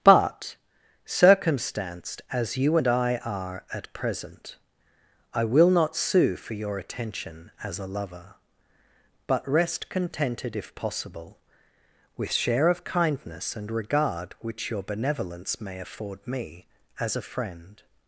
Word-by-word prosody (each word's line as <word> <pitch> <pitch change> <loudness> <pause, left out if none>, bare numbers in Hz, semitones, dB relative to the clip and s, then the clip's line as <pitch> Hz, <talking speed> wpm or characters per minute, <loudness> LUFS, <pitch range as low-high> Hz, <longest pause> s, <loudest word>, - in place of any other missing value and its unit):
But, - - +8 0.5
circumstanced 130 - +4
as 120 -1 -1
you 145 +5 +4
and 160 -5 +4
I 125 0 +3
are 95 -4 -5
at - - -7
present, - - -6 0.8
I 115 - +2
will 150 +10 +7
not 170 -4 +3
sue 185 - +4
for 115 - -8
your 105 -1 -4
attention 95 -5 -7
as 85 - -4
a 95 - -6
lover, 95 -1 -8 0.9
but - - +1
rest 165 +3 +2
contented, 145 - -2
if 105 - -7
possible, 85 0 -6 0.8
with - - -4
share 125 +7 +4
of 175 0 +1
kindness 155 -8 -1
and 105 0 -7
regard 115 - 0
which 115 -1 -5
your 105 -4 -3
benevolence 105 -4 -3
may 95 -3 -8
afford 100 +3 -9
me 115 -10 -7 0.3
as - - 0
a - - -2
friend." 90 +5 -8
115 Hz, 130 wpm, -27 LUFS, 95-145 Hz, 0.9 s, But